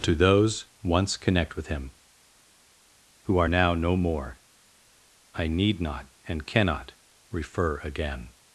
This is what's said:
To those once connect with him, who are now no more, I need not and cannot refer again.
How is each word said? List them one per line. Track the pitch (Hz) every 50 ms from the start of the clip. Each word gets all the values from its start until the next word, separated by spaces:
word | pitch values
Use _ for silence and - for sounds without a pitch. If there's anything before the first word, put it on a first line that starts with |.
| -
To | - 85
those | 76 90 95 98 101 107 110 107 - - _ _ _ 107
once | 92 85 90 98 101 -
connect | - - - 92 90 85 - -
with | - 78
him, | - 80 69 65 65 - _ _ _ _ _ _ _ _ _ _ _ _ _ _ _ _ _ _ _ _ _ _ _ _ _ _
who | - 98
are | 90 85
now | 82 87 90 92 87 85
no | 85 82 85 92
more, | 92 90 85 80 76 69 64 - _ _ _ _ _ _ _ _ _ _ _ _ _ _ _ _ _ _ _ -
I | - 85 78
need | 80 87 98 107 107 -
not | 87 76 71 65 69 - _ _ _ -
and | 87 80 78
cannot | - - 113 101 87 78 73 - - - _ _ _ _ _ _ _
refer | 98 87 78 - - - 87 80 73 71
again. | - 78 69 78 78 73 69 64 58 58 - _ _ _